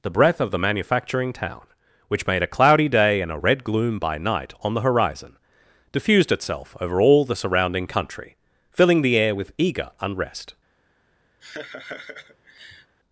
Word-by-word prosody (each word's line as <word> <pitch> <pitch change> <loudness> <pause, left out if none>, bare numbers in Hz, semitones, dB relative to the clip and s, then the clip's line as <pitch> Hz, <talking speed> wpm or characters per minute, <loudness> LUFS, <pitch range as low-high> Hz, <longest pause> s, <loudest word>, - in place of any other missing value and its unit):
The - - -5
breath 165 -2 +3
of 130 - -1
the - - -3
manufacturing 125 +7 -2
town, 125 - -9 0.5
which - - -4
made - - 0
a - - 0
cloudy 150 0 +5
day 105 -5 +3
and 85 -3 -6
a 80 - -8
red 125 - 0
gloom 110 0 -2
by 80 -4 -4
night 80 - -4
on 105 0 -3
the 115 +1 -3
horizon, 125 -3 -1 0.5
diffused 185 +5 +3
itself - - -5
over 90 +1 -3
all 145 +1 +7
the 120 -2 -4
surrounding 90 0 -1
country, - - -7 0.3
filling 175 -2 +4
the 125 -4 +3
air 110 -1 +2
with 100 -1 -9
eager 170 +2 -2
unrest. 95 -1 -8
115 Hz, 150 wpm, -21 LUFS, 95-135 Hz, 0.5 s, all